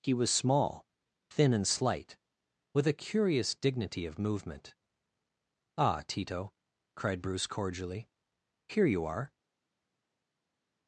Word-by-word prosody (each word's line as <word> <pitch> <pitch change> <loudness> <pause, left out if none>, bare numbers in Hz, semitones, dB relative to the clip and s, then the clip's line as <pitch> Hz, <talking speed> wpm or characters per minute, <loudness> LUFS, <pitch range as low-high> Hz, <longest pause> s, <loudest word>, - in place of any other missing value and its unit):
He 130 -1 +2
was 120 -2 +2
small, 135 +3 +3 0.4
thin 145 -4 +5
and 100 -4 +2
slight, - - +1 0.6
with 145 +2 +3
a 155 - +5
curious 175 - +1
dignity 115 -10 -2
of 80 - -13
movement. 100 -8 -5 1.0
'Ah, - - +2
Tito,' 95 +2 -5 0.4
cried 95 -2 -2
Bruce 95 0 -2
cordially. 95 +1 -6 0.6
'Here - - +4
you 85 -4 +2
are!' 80 0 -5
105 Hz, 110 wpm, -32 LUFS, 90-135 Hz, 1.0 s, thin